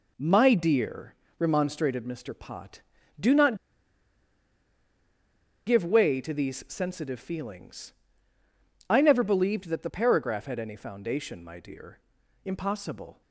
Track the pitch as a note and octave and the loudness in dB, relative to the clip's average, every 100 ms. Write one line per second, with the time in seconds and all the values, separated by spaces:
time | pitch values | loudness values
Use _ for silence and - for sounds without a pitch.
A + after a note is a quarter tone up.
0 | _ - D3+ G3 C4+ G3+ E3 C#3 G#2+ - | _ -6 2 6 6 4 4 2 0 -6
1 | - _ _ _ E3 D3+ D3 - D3+ B2 | -14 _ _ _ 2 2 2 0 -2 -2
2 | A#2 B2 - A2+ - G2 F#2 - _ _ | -6 -10 -10 -12 -12 -14 -14 -20 _ _
3 | _ - F#3 C#4+ C#4+ G#3+ _ _ _ _ | _ -2 4 6 4 2 _ _ _ _
4 | _ _ _ _ _ _ _ _ _ _ | _ _ _ _ _ _ _ _ _ _
5 | _ _ _ _ _ _ - A#3+ F3 A3 | _ _ _ _ _ _ 2 2 6 4
6 | F3+ C3+ D3 D3 C3+ C3 - - F#3 - | 4 2 -2 -4 -4 -6 -14 -8 -6 -6
7 | C3+ B2 - E3 B2 F2+ G2+ - - _ | -8 -8 -8 -8 -8 -12 -16 -18 -18 _
8 | _ _ _ _ _ _ _ _ _ A#3 | _ _ _ _ _ _ _ _ _ 4
9 | D4+ B3 G#3 F#3+ F#3+ G#3 E3 D#3+ E3+ - | 6 4 4 2 2 -2 -4 -6 -6 0
10 | A#3+ F3+ B2 G#2 C#3 A#2 A2 G#2+ A2+ G2+ | 2 2 0 -6 -6 -8 -8 -10 -12 -8
11 | G#2 C#3+ - F#2+ E2+ E2+ - E2 F2 - | -6 -6 -6 -12 -14 -16 -16 -16 -16 -20
12 | _ _ _ _ F#3+ F#3+ G3 G#3 - G#2 | _ _ _ _ -10 -6 -6 -6 -8 -10
13 | F2 - _ | -14 -18 _